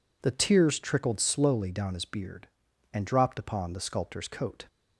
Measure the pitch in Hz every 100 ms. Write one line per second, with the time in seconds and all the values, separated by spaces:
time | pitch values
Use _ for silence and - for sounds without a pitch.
0 | _ _ 135 - - 196 160 - - 113
1 | 127 107 - - 143 120 95 95 101 90
2 | - 107 92 92 - _ _ _ _ 107
3 | 98 131 127 - - 104 87 92 - 95
4 | 87 85 - - 117 - - _ _